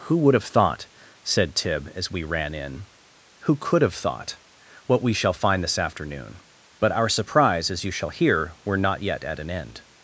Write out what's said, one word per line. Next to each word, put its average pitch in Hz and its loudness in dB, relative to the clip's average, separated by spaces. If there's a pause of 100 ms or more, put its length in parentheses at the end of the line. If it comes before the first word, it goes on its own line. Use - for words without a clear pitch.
"Who 160 2
would 139 6
have 117 4
thought," 92 2 (360)
said 87 0
Tib, 78 -2
as 90 -8
we 90 -6
ran 78 -4
in, 69 -10 (560)
"who 156 2
could - 0
have 107 2
thought, - -8 (460)
what 123 4
we 120 2
shall 98 2
find 95 2
this 87 -2
afternoon?" 73 -6 (420)
But 107 4
our 113 2
surprise, 107 2
as 90 -6
you 95 -4
shall - -6
hear, 82 2 (100)
were 98 0
not 95 0
yet 92 -4
at 73 -6
an 78 -8
end. 73 -10 (220)